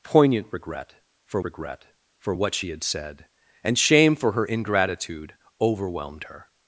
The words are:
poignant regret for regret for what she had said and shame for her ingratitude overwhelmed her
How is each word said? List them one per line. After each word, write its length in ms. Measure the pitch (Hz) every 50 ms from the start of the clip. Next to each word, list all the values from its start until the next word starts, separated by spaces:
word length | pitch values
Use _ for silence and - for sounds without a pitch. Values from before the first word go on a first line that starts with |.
| _
poignant 440 | - - 156 147 139 127 107 92 -
regret 460 | - 87 - 80 76 71 69 _ _ _ _ _ _ _ _
for 140 | _ - 101
regret 460 | 87 87 78 - 80 69 65 _ - _ _ _ _ _ _ _
for 140 | _ 107 92
what 200 | 85 101 98 -
she 160 | - 98 90
had 140 | 78 78 -
said 420 | - - 82 76 76 73 - - _ _ _ _ _ _ _ -
and 120 | 107 123 120
shame 360 | - - 156 151 156 156 156
for 180 | 143 - 113
her 140 | 98 120 110
ingratitude 880 | - 113 113 110 104 104 98 95 95 90 - - - 85 78 78 73 - _ _ _ _ _
overwhelmed 640 | 113 113 110 98 98 92 87 80 73 71 73 78 -
her 260 | - 71 73 - _ _ _ _